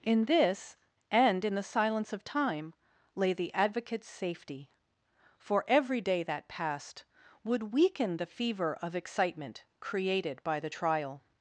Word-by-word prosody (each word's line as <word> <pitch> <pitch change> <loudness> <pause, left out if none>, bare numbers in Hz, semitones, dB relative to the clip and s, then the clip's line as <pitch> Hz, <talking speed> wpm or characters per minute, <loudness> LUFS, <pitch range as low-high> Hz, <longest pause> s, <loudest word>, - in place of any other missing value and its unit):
In 225 0 +4
this, 265 - +3 0.3
and 215 -4 +6
in 210 - 0
the 200 0 -3
silence 220 -1 +1
of 210 -1 -7
time, 165 - -2 0.4
lay 190 -1 +2
the 175 -1 -5
Advocate's 225 +3 0
safety, 155 -7 -8 0.7
for 200 -1 0
every 260 -1 +4
day 185 -4 +1
that 150 -3 -5
passed 150 -3 -6 0.4
would 230 0 -2
weaken 270 - +3
the 175 +1 -4
fever 185 -5 -2
of 170 0 -6
excitement 170 - -3 0.2
created 190 -7 -1
by 155 -3 -1
the 155 0 -6
trial. 150 -4 -2
190 Hz, 140 wpm, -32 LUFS, 165-225 Hz, 0.7 s, and